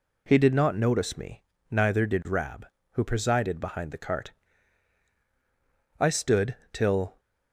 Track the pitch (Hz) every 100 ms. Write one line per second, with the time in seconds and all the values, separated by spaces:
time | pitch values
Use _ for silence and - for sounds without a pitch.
0 | _ _ - 139 135 131 147 95 120 113
1 | - - - - _ _ _ 110 107 104
2 | 110 95 90 92 71 58 - _ _ -
3 | 117 113 120 120 101 82 85 - 82 76
4 | - 82 - _ _ _ _ _ _ _
5 | _ _ _ _ _ _ _ _ _ _
6 | 151 - - 104 107 - _ - 107 98
7 | 92 _ _ _ _